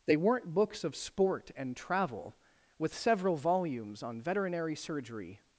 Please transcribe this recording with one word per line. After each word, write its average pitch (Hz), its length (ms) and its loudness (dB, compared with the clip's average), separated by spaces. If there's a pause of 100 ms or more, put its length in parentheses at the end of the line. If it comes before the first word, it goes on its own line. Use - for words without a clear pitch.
They 156 120 6
weren't 185 360 2
books 202 300 2
of 151 140 -4
sport - 600 0
and 131 200 -6
travel 123 580 -4 (440)
with 160 160 0
several 190 420 4
volumes 135 680 0
on 117 200 -6
veterinary 175 540 -2
surgery. 113 680 -8 (160)